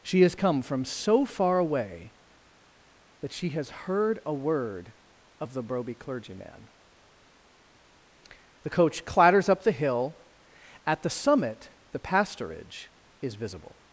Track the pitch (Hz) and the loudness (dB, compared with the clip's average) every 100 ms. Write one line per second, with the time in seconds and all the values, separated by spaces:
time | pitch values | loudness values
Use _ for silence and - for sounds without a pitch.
0 | - 185 180 180 196 143 120 135 131 - | 2 6 6 6 0 0 -2 -4 -4 -4
1 | - 233 277 - 180 180 165 143 101 85 | 2 2 2 0 2 2 2 -2 -4 -10
2 | 110 - _ _ _ _ _ _ _ _ | -16 -20 _ _ _ _ _ _ _ _
3 | _ _ 139 - 175 151 135 - - 190 | _ _ -12 -6 -4 -4 -6 -10 -4 -2
4 | 214 220 - 147 139 156 117 92 90 - | 0 -2 -4 -4 -2 -2 -2 -8 -14 -20
5 | _ _ _ _ 135 131 113 123 120 117 | _ _ _ _ -8 -8 -4 -6 -6 -10
6 | - 127 104 95 95 - 110 - _ _ | -10 -10 -10 -16 -16 -18 -20 -20 _ _
7 | _ _ _ _ _ _ _ _ _ _ | _ _ _ _ _ _ _ _ _ _
8 | _ _ - - - _ 147 - 160 - | _ _ -20 -20 -20 _ -2 4 4 2
9 | - - 175 196 185 185 226 131 143 120 | -2 6 8 8 4 2 2 0 0 0
10 | 131 - - _ _ - - - - 156 | -2 -6 -20 _ _ -20 -20 -8 -4 -2
11 | 170 - 285 285 123 110 - - _ - | -2 -2 2 2 2 -6 -18 -20 _ -12
12 | - 190 202 - 92 80 - - - _ | 0 0 0 -6 -10 -10 -14 -18 -18 _
13 | _ _ 131 104 110 90 - - _ | _ _ -10 -8 -10 -10 -18 -20 _